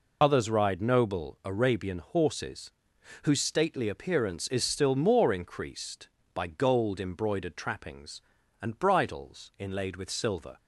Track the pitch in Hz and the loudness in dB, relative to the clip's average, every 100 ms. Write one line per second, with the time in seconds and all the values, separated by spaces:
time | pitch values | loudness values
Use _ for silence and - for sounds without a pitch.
0 | _ _ 147 139 107 110 104 90 113 127 | _ _ 4 4 4 2 2 2 2 2
1 | 110 95 71 - 95 98 127 110 98 90 | 2 -2 -6 -10 -8 0 2 2 -2 -6
2 | - 175 151 - 69 - - _ _ _ | -4 0 0 0 -8 -10 -18 _ _ _
3 | - - - 139 - - 160 135 110 95 | -20 -6 0 0 2 0 0 0 -4 -4
4 | - 165 107 85 - 127 - - 143 135 | 0 0 0 -4 -2 -2 -2 2 2 4
5 | 175 247 160 92 87 - 76 - - - | 4 6 4 2 -4 -8 -10 -10 -14 -14
6 | - _ _ - 90 80 131 127 110 95 | -20 _ _ -6 -6 0 2 4 2 -2
7 | 92 85 110 98 87 - - 104 - 69 | -6 -2 -2 -2 -4 -8 -8 -8 -10 -14
8 | 71 - _ _ _ _ 95 104 190 180 | -16 -20 _ _ _ _ -8 0 2 4
9 | 117 71 69 - - _ 98 95 95 90 | 2 -4 -12 -18 -20 _ -6 -4 -4 -6
10 | 92 - 120 90 69 65 | -8 -4 -2 -4 -8 -18